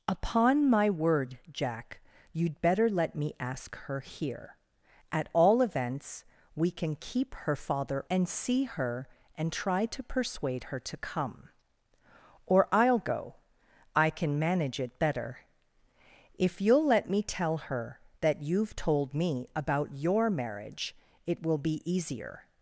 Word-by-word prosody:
"Upon 235 - +4
my 210 -3 +6
word, 155 -8 +1
Jack, 120 -4 -5 0.3
you'd 165 -2 -2
better 185 +7 +5
let 170 -6 0
me 150 0 -3
ask 125 +1 -7
her 135 -1 -6
here. 135 - -8 0.5
At 155 -1 -1
all 195 +9 +7
events, 140 - -2 0.3
we 170 +3 +2
can 165 -3 -3
keep 260 - -3
her 150 -4 -1
father 140 0 -3
and 185 -1 +2
see 255 +2 0
her 130 - -4 0.3
and 160 +1 -2
try 190 +3 0
to 265 +3 -8
persuade 140 - -3
her - - -6
to - - -8
come. - - -6 1.0
Or 190 +1 +6
I'll 240 +3 +6
go. - - -4 0.6
I 155 +1 +6
can 155 -2 -1
manage 155 -6 0
it 125 -1 -6
better. 155 -2 -1 1.0
If 185 0 0
you'll 255 +9 +6
let 225 -8 +4
me 200 +2 +2
tell 165 -5 -1
her 130 -4 -6 0.2
that 155 -1 +2
you've 195 +8 0
told 145 -3 0
me 150 -6 -1
about 145 -2 -1
your 190 +11 +2
marriage, 115 - -4 0.3
it 170 -1 -2
will 160 -1 +1
be 155 +1 -2
easier. 160 -11 -4
160 Hz, 145 wpm, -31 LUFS, 140-195 Hz, 1.0 s, all